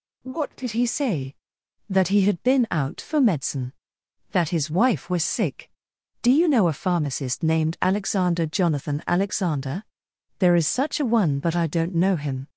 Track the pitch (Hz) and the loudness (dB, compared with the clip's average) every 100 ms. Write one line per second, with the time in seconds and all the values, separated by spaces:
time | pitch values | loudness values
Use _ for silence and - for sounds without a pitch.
0 | _ _ 254 277 285 - 254 226 247 - | _ _ -10 -6 -6 -6 -4 -2 -2 0
1 | 269 156 131 - _ _ _ _ - 190 | -2 -2 -4 -12 _ _ _ _ -2 0
2 | 180 202 190 180 254 269 233 160 135 - | 2 4 2 2 0 2 2 0 -2 -6
3 | - 302 240 156 - 139 127 _ _ _ | -4 2 2 2 -4 -6 -6 _ _ _
4 | _ _ _ 185 165 170 147 160 254 160 | _ _ _ -2 0 -2 -2 0 0 0
5 | - 180 - - 170 - - _ _ _ | -2 -4 -2 -2 -4 -4 -20 _ _ _
6 | _ _ 240 277 349 254 175 147 185 175 | _ _ 2 2 4 4 2 0 -2 0
7 | 147 - 131 - 156 160 160 165 185 202 | -2 -4 -6 -2 0 2 0 0 0 0
8 | 196 196 180 170 160 - 175 147 - 143 | -2 -2 0 0 -2 0 0 0 -2 -6
9 | - 175 196 - 180 143 131 170 - _ | -2 -2 -2 -2 -2 -2 -4 -8 -10 _
10 | _ _ _ _ 180 175 160 - 302 - | _ _ _ _ 4 4 2 -2 -4 -2
11 | 254 226 170 139 165 170 165 170 165 170 | 0 2 2 0 0 0 0 0 0 0
12 | 185 170 143 131 135 | 2 0 -2 -4 -6